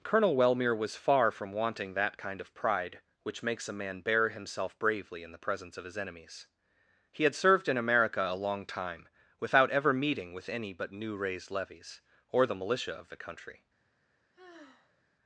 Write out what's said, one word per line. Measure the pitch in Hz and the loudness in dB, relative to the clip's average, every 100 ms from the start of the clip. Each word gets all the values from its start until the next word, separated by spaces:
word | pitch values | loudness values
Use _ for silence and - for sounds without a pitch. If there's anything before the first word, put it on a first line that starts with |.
Colonel | - 220 202 | 2 4 4
Wellmere | 131 123 123 123 110 | 6 6 4 2 0
was | 107 | -2
far | - - 139 113 | -2 4 6 4
from | - 101 | 2 -6
wanting | 101 113 110 98 | -2 -2 -2 -4
that | 95 101 - | 0 -2 -2
kind | 101 95 | -10 -8
of | 90 | -12
pride | - 117 98 90 - _ _ | -2 0 0 -2 -10 _ _
which | 110 - | -10 -6
makes | 120 117 - | -4 -4 -6
a | |
man | 101 98 95 | -6 -6 -6
bear | 98 113 110 | 0 2 2
himself | 104 98 - 95 _ | -2 -10 -6 -6 _
bravely | 110 107 90 87 | 0 0 -6 -12
in | 82 | -12
the | 87 | -8
presence | - 98 90 90 | -4 -4 -6 -12
of | |
his | 87 101 | -8 -6
enemies. | 98 85 82 - - _ _ _ _ _ _ | -6 -8 -16 -20 -20 _ _ _ _ _ _
He | - | 0
had | 151 | 0
served | - 190 190 - | 4 4 4 4
in | 127 | 0
America | 117 120 110 107 | 4 4 4 2
a | 95 92 | 0 0
long | 101 101 | 0 -2
time, | 98 - 90 85 - _ _ _ | -4 -6 -6 -8 -18 _ _ _
without | 117 139 135 | 2 4 4
ever | 139 143 | 4 2
meeting | 131 147 127 90 | 2 0 -4 -6
with | 90 - | -10 -6
any | 117 107 | -6 -6
but | 87 98 | -8 -8
new | 98 110 101 | -6 -6 -4
raised | 95 90 - | -4 -4 -6
levies, | 95 92 82 - - _ _ _ | -6 -6 -12 -20 -20 _ _ _
or | 127 | 2
the | 127 | 2
militia | 95 95 123 - | 0 -2 -2 -4
of | 82 85 | -10 -14
the | - | -14
country. | - - - - _ _ _ _ _ _ _ _ 370 339 285 247 _ _ _ _ | -14 -14 -16 -18 _ _ _ _ _ _ _ _ -20 -20 -20 _ _ _ _ _